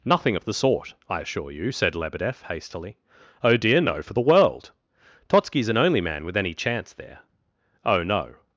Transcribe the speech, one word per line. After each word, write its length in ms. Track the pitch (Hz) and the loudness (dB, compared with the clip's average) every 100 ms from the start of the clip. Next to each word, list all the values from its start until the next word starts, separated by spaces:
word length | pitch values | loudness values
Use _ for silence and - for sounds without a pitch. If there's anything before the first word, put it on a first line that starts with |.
Nothing 320 | 123 170 135 | 2 2 2
of 100 | 92 | -2
the 100 | - | -4
sort, 400 | 101 135 113 - - _ | 0 0 0 -4 -20 _
I 140 | 87 | -8
assure 300 | 76 101 71 | -6 -8 -8
you!" 200 | 73 107 | -8 -8
said 240 | - 90 | -2 -2
Lebedeff, 480 | 82 78 82 87 - | -2 -8 -4 -6 -6
hastily. 520 | - 82 - 90 87 - _ _ - _ | -10 -10 -8 -12 -12 -18 _ _ -20 _
"Oh 140 | 120 117 | 2 4
dear 240 | 110 143 | 4 2
no, 220 | 151 76 | 2 -4
for 120 | - | -4
the 60 | 101 | 0
world! 520 | 123 180 135 60 - _ _ _ _ _ _ | 4 6 6 0 -16 _ _ _ _ _ _
Totski's 400 | 196 - 147 110 | 2 4 -2 2
an 80 | 110 | 2
only 240 | 160 117 | 4 2
man 240 | 85 76 | -2 -6
with 120 | 80 98 | -4 -2
any 180 | 92 | -2
chance 380 | 80 120 117 - | -4 -4 -4 -8
there. 280 | - - - _ _ _ _ _ _ | -18 -18 -20 _ _ _ _ _ _
Oh, 180 | - 95 | 0 0
no! 340 | 87 101 62 60 _ | 2 -2 -2 -14 _